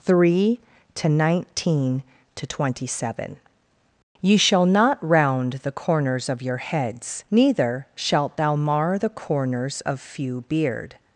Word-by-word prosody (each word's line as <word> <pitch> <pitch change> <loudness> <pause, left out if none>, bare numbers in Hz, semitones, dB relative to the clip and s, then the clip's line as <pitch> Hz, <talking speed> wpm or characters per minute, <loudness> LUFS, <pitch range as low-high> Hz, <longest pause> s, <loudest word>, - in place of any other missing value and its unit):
Three 185 +6 +4 0.3
to 165 - 0
nineteen 155 -4 +1 0.3
to 145 - -10
twenty 130 -3 -4
seven 115 -3 -6 0.9
Ye 205 +3 +6
shall 185 -2 +5
not 215 +9 +5
round 135 -6 +2
the 140 - -4
corners 140 -6 -1
of 130 -2 -4
your 125 0 -4
heads, 120 - -5
neither 210 - +3
shalt 145 +1 0
thou 150 -1 +1
mar 150 +5 0
the 220 +3 -1
corners 135 - -4
of 135 - -4
few 125 -3 -8
beard. 155 0 -3
150 Hz, 130 wpm, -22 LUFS, 130-180 Hz, 0.9 s, Ye